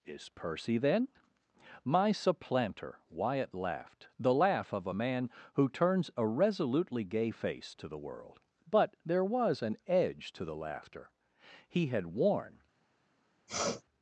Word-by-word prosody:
Is - - -13
Percy 115 0 -3
then,"" 210 - +3 0.7
My 195 +4 +4
supplanter!" 130 - -1
Wyatt - - -1
laughed, - - -6
the 125 - +4
laugh 185 - +3
of 100 -2 -3
a 95 - -3
man 125 +4 -1 0.3
who 140 -1 +5
turns 175 +6 +2
a 115 -2 +1
resolutely 155 - +2
gay 110 +4 -1
face - - -6
to - - -13
the 75 -1 -10
world, 75 -1 -13 0.3
but 215 - +4
there 175 +3 +2
was 220 - +1
an 110 -2 -2
edge 185 0 +1
to - - -8
the 80 -1 -7
laughter. 80 -1 -10 0.6
He 170 -2 +1
had 110 -9 -2
worn 85 - 0
130 Hz, 135 wpm, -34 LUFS, 110-185 Hz, 0.7 s, who